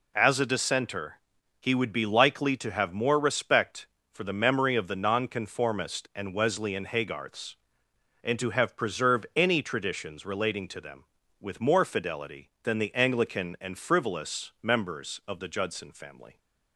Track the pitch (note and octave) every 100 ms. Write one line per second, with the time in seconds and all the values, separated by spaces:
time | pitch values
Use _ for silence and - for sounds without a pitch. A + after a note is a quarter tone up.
0 | _ G#2 A#2+ C3 B2+ B2+ - C3 A#2+ F#2
1 | D2 - _ _ _ _ B2+ B2+ A#2+ A2+
2 | G#2+ A2 C#3 - C#3 C3+ A2+ G2 G2 G2+
3 | B2 D3 C#3+ - - B2+ G2 - - _
4 | _ - G2 G2 A#2+ C3+ C3+ A#2+ F2+ F#2+
5 | G#2 A#2 B2 B2 G#2+ - A#2 G#2 D#2+ -
6 | - - G2 F#2+ A2+ G2+ G#2+ F#2+ F#2+ A#2
7 | G2 D2+ C2+ - - - _ _ _ _
8 | _ _ - A#2+ B2 A2+ A#2 - A2 G2+
9 | B2+ A#2+ - - F3+ E3 - A#2 F#2+ E2
10 | D#2+ D#2 G2 G2 A2 G2+ F2 F#2 D#2 C#2
11 | _ _ _ _ G2 - A#2+ F#3 F3 A3
12 | D3 D2+ C#2+ C#2+ - _ - A2 G#2 B2
13 | C3 A#2+ A2 G#2 F2 F2+ F#2+ F#2 - F3
14 | A#2 E2+ D2+ - - _ G#2+ A#2+ F#2 D2+
15 | - - - F#2 F#2 G#2 F#2 - D2 -
16 | C#2+ C2 A#1 _ _ _ _